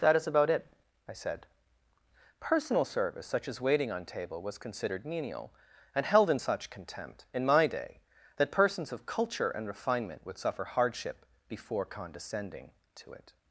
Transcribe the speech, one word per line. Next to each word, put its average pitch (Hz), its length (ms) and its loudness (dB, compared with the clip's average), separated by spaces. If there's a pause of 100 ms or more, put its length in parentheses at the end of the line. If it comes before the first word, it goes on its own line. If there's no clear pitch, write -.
"That 156 140 8
is 156 100 2
about 147 240 6
it," - 180 0 (400)
I 104 60 -10
said. 82 320 -6 (920)
"Personal 233 460 2
service, - 420 -2
such 120 200 -2
as 123 140 -8
waiting 135 300 2
on 90 120 -4
table, 85 380 -8
was 101 160 -6
considered 101 480 -6
menial, 131 480 -6 (400)
and 135 140 0
held 202 240 6
in 135 80 4
such - 340 -4
contempt, - 640 -12
in 127 120 -2
my 147 220 6
day, 73 320 -8 (380)
that 143 140 2
persons 190 420 2
of - 140 -10
culture 226 420 -2
and 110 180 -4
refinement 104 560 -2
would 92 140 -10
suffer 98 280 -2
hardship - 600 -2 (240)
before 104 380 -4
condescending 90 880 -10 (220)
to - 180 -16
it." - 200 -18 (180)